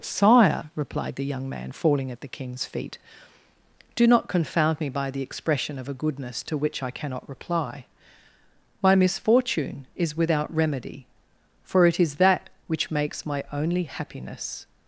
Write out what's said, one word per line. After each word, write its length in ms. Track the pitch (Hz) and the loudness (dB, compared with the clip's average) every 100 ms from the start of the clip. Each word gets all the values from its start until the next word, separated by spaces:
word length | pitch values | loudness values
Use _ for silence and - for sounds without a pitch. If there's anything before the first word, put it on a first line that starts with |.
"Sire," 680 | - - 202 247 185 135 151 | -8 2 6 8 6 2 -6
replied 400 | - 143 147 135 | -8 -6 -6 -6
the 100 | 131 | -6
young 220 | 139 131 135 | -6 -4 -6
man, 240 | 131 127 | -8 -10
falling 400 | - 165 143 135 | -2 2 2 -2
at 100 | 120 | -10
the 60 | 131 | -12
king's 380 | - 127 123 | -10 -10 -8
feet, 320 | - 131 - - _ - - _ _ _ _ _ _ | -8 -8 -8 -14 _ -20 -20 _ _ _ _ _ _
"do 120 | - 233 | 2 4
not 200 | 240 - | 4 2
confound 540 | 180 156 175 156 156 | -2 0 2 2 0
me 100 | 143 | -4
by 220 | 135 135 | -4 -4
the 100 | 135 | -4
expression 560 | 131 - - 143 - 139 | -6 -6 -2 -2 -2 -8
of 120 | 127 | -8
a 40 | |
goodness 500 | 131 156 135 123 120 | -4 -4 -4 -8 -10
to 140 | - 147 | -6 -2
which 240 | 147 - | -2 -2
I 100 | 127 | -8
cannot 360 | - 143 127 - | -6 -6 -6 -10
reply. 580 | 135 - 170 131 - - _ _ _ _ _ _ _ _ _ | -16 -4 -4 -4 -10 -18 _ _ _ _ _ _ _ _ _
My 140 | 190 | 4
misfortune 920 | 190 185 - - 247 254 - 135 139 131 | 6 4 2 4 4 4 -4 -4 -8 -14
is 200 | - 165 | -4 -2
without 380 | 151 165 151 151 | 0 0 0 0
remedy, 540 | 160 156 139 - - - _ _ _ _ _ | 0 0 0 -6 -14 -16 _ _ _ _ _
for 220 | - 190 | 0 6
it 140 | 175 170 | 6 6
is 160 | 165 | 0
that 340 | 139 185 185 - _ - | 4 4 4 -4 _ -6
which 240 | 160 - | -4 -2
makes 340 | 151 147 - | -2 -2 -4
my 180 | 156 143 - | -6 -6 -4
only 320 | 143 160 175 | -4 -2 -2
happiness." 840 | 160 - 143 135 127 131 - - - _ | -4 -8 -10 -10 -12 -10 -12 -12 -18 _